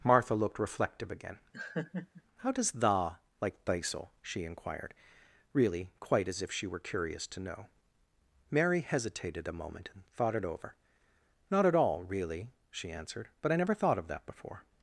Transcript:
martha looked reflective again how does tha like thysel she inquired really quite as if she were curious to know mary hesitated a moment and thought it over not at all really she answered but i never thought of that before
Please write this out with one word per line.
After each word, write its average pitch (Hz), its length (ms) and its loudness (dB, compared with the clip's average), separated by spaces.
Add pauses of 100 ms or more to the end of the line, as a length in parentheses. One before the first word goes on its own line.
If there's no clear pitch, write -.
martha 123 300 8
looked 107 240 0
reflective - 540 -2
again - 260 -10 (1000)
how 262 120 -4
does 131 220 -2
tha 98 480 2 (200)
like - 240 -2
thysel - 460 -2 (100)
she - 240 -6
inquired 82 480 -8 (600)
really 92 480 4
quite 104 260 2
as 92 160 -4
if 90 80 -4
she - 160 -6
were 87 140 -6
curious 82 480 -4
to - 120 -12
know 92 280 -10 (800)
mary 170 300 2
hesitated 95 680 -4
a 85 60 -4
moment 82 420 -10
and 95 140 -18
thought 113 260 0
it 107 100 0
over 82 300 -6 (760)
not 196 160 4
at 175 120 6
all 92 260 4
really 92 480 -4 (220)
she - 180 -8
answered 80 380 -10 (120)
but 151 120 0
i 165 40 4
never 180 180 2
thought 143 260 4
of 82 80 -10
that 78 180 -6
before - 380 -12 (180)